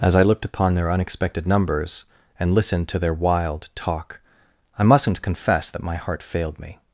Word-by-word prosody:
As 90 -1 +5
I 95 - +8
looked 110 +2 +2
upon 95 -1 0
their 85 -1 0
unexpected 90 -2 -2
numbers 90 -6 +1 0.3
and 90 +1 +1
listened 90 -6 +2
to 95 - -1
their 85 -1 0
wild 85 -2 -1
talk, - - -6 0.6
I 105 - 0
mustn't 115 -5 +6
confess 90 -4 0
that - - -10
my 85 -1 -5
heart 85 - -6
failed 80 -3 -5
me. - - -16
90 Hz, 180 wpm, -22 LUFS, 85-95 Hz, 0.6 s, I